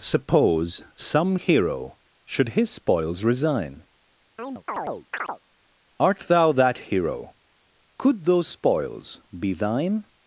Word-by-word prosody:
Suppose 85 +1 +2
some 175 +6 +1
hero 480 - 0 0.3
should - - -1
his 225 0 +2
spoils 85 +5 -1
resign, 120 - 0 2.2
Art 195 +1 +3
thou 170 -2 +6
that 130 -2 +3
hero, 475 +1 -4 0.6
could 255 - +1
those 175 -2 +4
spoils - - -2 0.2
be 95 +2 -3
thine? 145 - -2
155 Hz, 95 wpm, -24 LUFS, -, 2.2 s, thou